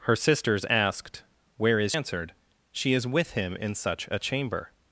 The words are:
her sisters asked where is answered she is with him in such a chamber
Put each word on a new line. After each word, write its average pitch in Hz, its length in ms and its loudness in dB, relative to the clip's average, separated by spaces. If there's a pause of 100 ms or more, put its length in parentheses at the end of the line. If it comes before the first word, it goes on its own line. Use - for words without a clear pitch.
her 117 100 4
sisters 110 500 2
asked - 560 0 (360)
where 110 220 4
is 104 160 0
answered 90 420 -4 (380)
she 131 240 0
is 123 100 0
with 143 280 0
him 92 220 -2
in 104 200 -4
such - 360 -4
a 104 60 0
chamber 127 540 -4 (200)